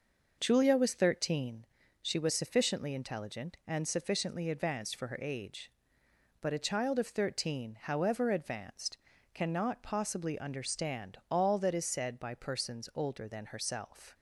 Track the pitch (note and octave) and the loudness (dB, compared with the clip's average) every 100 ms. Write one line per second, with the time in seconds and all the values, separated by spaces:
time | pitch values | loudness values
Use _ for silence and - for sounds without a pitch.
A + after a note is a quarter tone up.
0 | _ _ _ _ - A#3+ C4+ C4+ B3 - | _ _ _ _ 4 6 8 6 4 6
1 | F3+ - - D#3 B2 A2+ - _ _ _ | 4 4 0 0 -2 -8 -16 _ _ _
2 | - E3 D#3 - - B3 B3 F#3+ D3 C3+ | -2 0 2 0 2 4 4 0 -4 -4
3 | B2+ A2+ G#2+ - E3+ - - D#3+ D#3 F3 | -4 -6 -6 -6 -8 -10 -4 -2 0 -2
4 | - G3 F3+ - E3 D3+ E3+ C3 G#2+ - | 0 -2 -2 -4 -4 0 -2 -2 -6 -6
5 | B2 A#2+ D3 C3 G2 - - _ _ _ | -6 -6 -4 -6 -8 -12 -16 _ _ _
6 | _ _ _ _ D#3 D3 - G3+ B3+ B3+ | _ _ _ _ -2 -2 0 0 2 0
7 | A3 - G3+ - D#3+ C#3 A2+ A2 - D3 | 0 0 0 0 -2 -2 -6 -10 -2 2
8 | F#3+ A#3 A#3+ F#3 - A2+ F#2 - - - | 2 2 2 2 0 -8 -8 -8 -8 -8
9 | _ _ _ - E3 E3 A3+ - - G#3 | _ _ _ -2 0 2 0 -2 -2 -2
10 | G#3 F#3 E3 D3+ C#3+ C3+ B2 - D#3+ B2+ | -2 -2 -2 -2 -4 -4 -4 -2 -2 -2
11 | F#2+ - _ E3+ F#3+ G3+ F#3 E3+ E3 - | -6 -14 _ 4 4 4 4 2 -2 -2
12 | B2+ B2 A#2 B2 - C3 - A#2 A2+ - | -2 -2 -6 -6 -4 -4 -4 -6 -6 -2
13 | C#3+ - A2 A2 G#2+ A2 - A#2 G2+ - | -2 -2 -8 -8 -8 -6 -4 -4 -8 -14
14 | - - | -20 -20